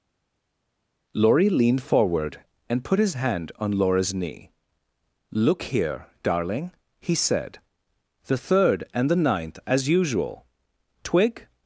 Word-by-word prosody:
Laurie 145 - +5
leaned 125 -6 +3
forward 85 - +1 0.3
and 120 +1 -2
put 195 - +1
his 210 -7 +2
hand 115 -11 -3
on 105 -1 -2
Laura's 95 -1 +2
knee. 90 -5 -7 0.8
"Look 110 +1 +1
here, - - -2 0.2
darling," 85 - -2 0.3
he 175 - -1
said. - - 0 0.7
"The 135 - +1
third 185 +10 +2
and 125 +3 +1
the 175 +1 +3
ninth 85 - -1
as 130 +1 +1
usual. 165 -5 0 0.6
Twig?" 210 +7 +1
125 Hz, 120 wpm, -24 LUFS, -, 0.8 s, Laurie